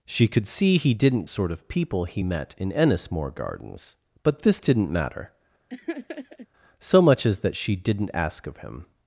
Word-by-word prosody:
She 115 - +3
could 110 -1 -1
see 190 - +3
he 140 -6 +2
didn't 120 - +2
sort 90 +3 -3
of 85 - -13
people 150 - -3
he 90 +3 -6
met 90 -3 -4
in 95 0 -5
Ennismore 90 - 0
Gardens, - - -11 0.3
but 150 -1 +1
this 210 -1 +4
didn't 110 - +1
matter; 80 -7 -5 1.5
so 185 - +6
much 140 -9 +5
as 105 -4 +1
that - - -2
she 105 -3 -2
didn't 100 +1 -3
ask 80 -2 -4
of - - -12
him. - - -16
105 Hz, 170 wpm, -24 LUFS, 90-145 Hz, 1.5 s, so